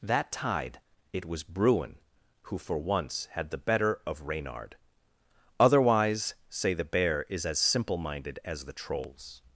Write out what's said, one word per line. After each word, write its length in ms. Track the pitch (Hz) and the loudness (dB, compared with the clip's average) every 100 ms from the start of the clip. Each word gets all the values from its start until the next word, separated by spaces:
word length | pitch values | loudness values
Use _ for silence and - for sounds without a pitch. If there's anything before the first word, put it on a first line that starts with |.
That 300 | 104 127 - | 2 0 0
tide 480 | - 139 87 65 - _ _ _ | -6 -2 -2 -4 -10 _ _ _
it 120 | - | -8
was 180 | 80 82 | -6 -8
Bruin 540 | - 85 113 104 60 - _ _ _ _ | -6 2 4 4 0 -12 _ _ _ _
who 140 | - 95 | -8 -8
for 200 | - 80 | -4 -4
once 500 | 80 98 69 - - | 0 0 0 -8 -8
had 180 | - 78 | -8 -6
the 80 | 76 | -6
better 420 | - 110 107 - | 0 2 2 0
of 180 | - 76 | -6 -8
Reynard; 520 | 71 78 67 60 53 - _ _ _ _ _ _ _ _ | -6 -6 -6 -10 -14 -18 _ _ _ _ _ _ _ _
otherwise 760 | 123 139 123 110 107 107 - - _ | 8 8 6 6 4 0 -4 -10 _
say 240 | - 101 | -2 0
the 100 | 85 | 0
bear 420 | 78 90 90 73 - | 0 2 2 2 -2
is 160 | 92 | -4
as 140 | 82 76 | -2 0
simple 380 | - 120 117 87 | 2 2 0 -2
minded 420 | 78 73 71 69 | -4 -6 -8 -10
as 220 | - 76 | -8 -8
the 80 | 67 | -8
trolls. 680 | - - 69 65 - - - - | -12 -6 -6 -6 -12 -18 -18 -20